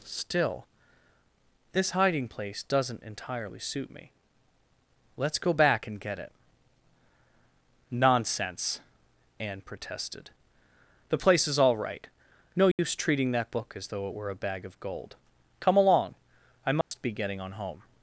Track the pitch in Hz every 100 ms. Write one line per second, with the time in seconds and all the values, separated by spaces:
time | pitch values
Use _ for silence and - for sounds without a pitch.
0 | - - - 180 139 71 - _ _ _
1 | _ _ _ _ _ _ _ 185 185 185
2 | 190 160 120 - 104 101 - 139 123 113
3 | - 104 - 123 107 110 - 139 135 90
4 | - _ _ _ _ _ _ _ _ _
5 | _ - 143 - 180 156 147 113 - 104
6 | 107 95 - _ _ _ _ _ _ _
7 | _ _ _ _ _ _ _ _ _ 123
8 | 131 123 113 - 95 85 - - _ _
9 | _ _ _ _ 107 98 - 98 - -
10 | - - - _ _ _ _ _ _ _
11 | _ 147 202 175 - 143 131 110 101 -
12 | - _ _ _ _ - 190 175 170 -
13 | - 143 127 123 117 - - 98 - 104
14 | 98 101 101 95 101 95 95 - 98 85
15 | - - _ _ _ _ - 196 196 165
16 | 95 - _ _ _ _ - 147 - -
17 | 123 107 101 98 95 101 95 82 - _